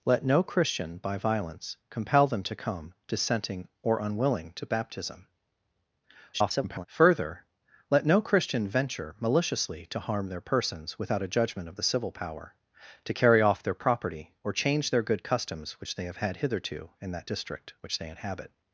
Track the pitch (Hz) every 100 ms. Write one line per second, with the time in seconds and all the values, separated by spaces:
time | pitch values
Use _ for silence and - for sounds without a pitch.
0 | - 123 135 147 185 - 165 - 82 87
1 | 98 98 - 95 85 80 - - _ -
2 | 104 143 143 107 95 104 - 90 80 _
3 | - 107 - 117 - 95 90 _ 113 110
4 | 104 104 135 104 82 - - 113 113 -
5 | - 92 92 _ _ _ _ _ _ _
6 | _ - - - 104 - 123 - 90 -
7 | 170 170 78 - _ _ _ _ _ 143
8 | 147 190 208 190 - 123 101 120 139 -
9 | 78 - 117 147 170 120 - 82 85 110
10 | - 104 98 90 - 127 - 80 80 -
11 | 98 104 92 120 113 - 85 95 - 127
12 | 107 - 87 78 - _ _ _ - -
13 | - - 123 113 107 98 - 90 127 120
14 | 90 80 - _ 107 - 139 147 143 123
15 | 113 107 - 123 - 80 76 - - -
16 | 90 85 101 95 139 104 - 78 78 _
17 | 98 85 - 87 - - - _ - -
18 | 80 80 101 92 - _ _